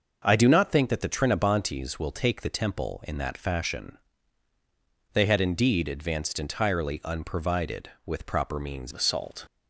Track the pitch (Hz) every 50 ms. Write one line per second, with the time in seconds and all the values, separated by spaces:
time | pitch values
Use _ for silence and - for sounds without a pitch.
0 | _ _ _ _ - 104 104 104 120 123 151 180 175 - - 151 135 120 - -
1 | - 85 - - 135 127 107 87 104 101 104 104 101 - 71 67 65 65 - -
2 | 80 73 - - - 120 117 - - - - - - 98 - - 65 52 50 -
3 | - - 76 71 67 65 - - - 98 87 85 82 - - 60 50 50 - _
4 | _ _ _ _ _ _ _ _ _ _ _ _ _ _ _ _ _ _ _ _
5 | _ _ _ 107 101 104 107 95 95 90 87 87 123 131 107 85 80 71 69 71
6 | 76 85 80 78 78 - - - 76 73 - - 110 104 92 85 78 71 73 76
7 | - - 82 80 76 - - 87 78 87 87 90 82 62 53 50 - - - _
8 | _ - - - - - - 80 71 - 73 73 71 71 69 67 64 58 53 -
9 | - - - - - - - - - - _ _ _